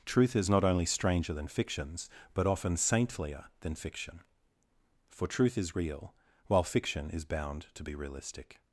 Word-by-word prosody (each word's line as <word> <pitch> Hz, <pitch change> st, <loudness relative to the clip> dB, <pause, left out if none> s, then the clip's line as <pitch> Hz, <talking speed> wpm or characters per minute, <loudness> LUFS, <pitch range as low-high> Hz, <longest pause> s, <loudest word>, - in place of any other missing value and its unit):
Truth 125 Hz, 0 st, +5 dB
is 100 Hz, -3 st, +3 dB
not 100 Hz, -1 st, +6 dB
only 90 Hz, -2 st, +4 dB
stranger 90 Hz, -1 st, +2 dB
than 75 Hz, 0 st, -6 dB
fictions, 80 Hz, +4 st, -4 dB, 0.2 s
but 95 Hz, 0 st, +2 dB
often 95 Hz, -2 st, +1 dB
saintlier 100 Hz, -, +1 dB, 0.2 s
than 80 Hz, -, -5 dB
fiction. 85 Hz, +1 st, -8 dB, 0.9 s
For -, -, -4 dB
truth 125 Hz, -1 st, +3 dB
is 90 Hz, -5 st, -2 dB
real, 80 Hz, -6 st, -4 dB, 0.3 s
while -, -, +6 dB
fiction 75 Hz, 0 st, -1 dB
is 80 Hz, 0 st, -6 dB
bound 75 Hz, 0 st, -5 dB
to -, -, -11 dB
be 75 Hz, -1 st, -8 dB
realistic. 70 Hz, -2 st, -10 dB
85 Hz, 160 wpm, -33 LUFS, 75-95 Hz, 0.9 s, not